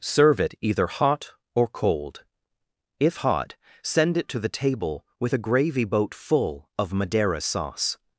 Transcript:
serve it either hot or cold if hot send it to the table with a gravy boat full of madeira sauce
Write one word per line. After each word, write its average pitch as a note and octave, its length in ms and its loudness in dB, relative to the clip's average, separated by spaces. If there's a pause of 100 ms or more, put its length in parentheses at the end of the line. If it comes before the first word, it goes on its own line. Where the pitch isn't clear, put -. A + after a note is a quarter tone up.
serve D3 380 4
it E2 220 -2
either G2+ 260 0
hot - 460 0 (220)
or A#2+ 120 4
cold D2+ 560 -2 (760)
if D#3+ 180 0
hot E2 420 -2 (260)
send E3 340 2
it - 120 -4
to B2 100 -6
the G#2+ 100 -2
table G#2 560 -2 (140)
with A#2+ 160 0
a C3 60 0
gravy B2+ 460 0
boat G#2+ 280 0
full F2+ 640 -2
of F#2+ 160 -2
madeira G2 480 0
sauce - 560 -4 (220)